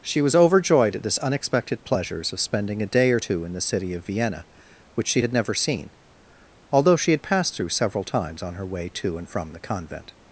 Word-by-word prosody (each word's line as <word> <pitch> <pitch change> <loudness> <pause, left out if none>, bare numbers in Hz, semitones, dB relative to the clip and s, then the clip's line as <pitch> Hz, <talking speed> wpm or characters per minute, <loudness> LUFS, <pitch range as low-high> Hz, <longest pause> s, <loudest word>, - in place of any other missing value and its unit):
She 150 - -1
was 145 +2 +3
overjoyed 170 - +6
at - - -8
this 110 - +1
unexpected 140 0 -2
pleasures - - -3
of - - -8
spending 105 0 -2
a 105 - -2
day 125 +4 +4
or 120 - +3
two 85 -6 -3
in 85 - -9
the 90 - -7
city 90 -1 -2
of 85 0 -9
Vienna, 110 0 -3 0.5
which - - -3
she 125 - +3
had 120 0 0
never 120 -4 +1
seen, - - -1 0.8
although 140 +6 +6
she 165 +1 +2
had 155 - +2
passed 190 -4 +1
through 85 - -4
several - - 0
times 80 +2 -4
on 90 -1 -7
her 95 +2 -9
way 90 -2 -7
to 85 - -5
and 85 - -11
from 80 -3 -7
the 85 - -15
convent. 90 -7 -9
110 Hz, 220 wpm, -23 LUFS, 90-140 Hz, 0.8 s, overjoyed